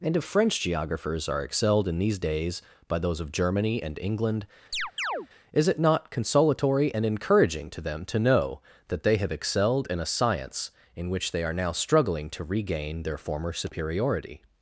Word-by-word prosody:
and 160 +3 +1
if 165 - -1
French 210 +5 +3
geographers 80 -2 -2
are - - -1
excelled 105 -3 +2
in 85 -1 -2
these 105 0 0
days 80 +1 -2 0.3
by 85 - -1
those 85 -2 -2
of 80 -4 -7
Germany 100 +7 +1
and 75 -1 -7
England, 110 +1 -2 1.0
is 150 - +4
it - - +3
not 160 0 +3
consolatory 140 +2 +3
and 110 +1 0
encouraging 110 - +3
to - - -10
them 80 +1 -6
to 110 - -1
know, 125 - +3 0.3
that - - -4
they 110 +1 +5
have 100 -3 -2
excelled 105 - +1
in 90 - -2
a 80 - -3
science, - - 0 0.2
in 85 +1 -7
which 95 0 -1
they 85 -2 -2
are 80 -1 -2
now 90 -1 -1
struggling 85 - +2
to 85 - -8
regain 80 -6 -3
their 80 -2 -4
former 80 +2 -5
superiority? 95 - -3
95 Hz, 175 wpm, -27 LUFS, 80-115 Hz, 1.0 s, they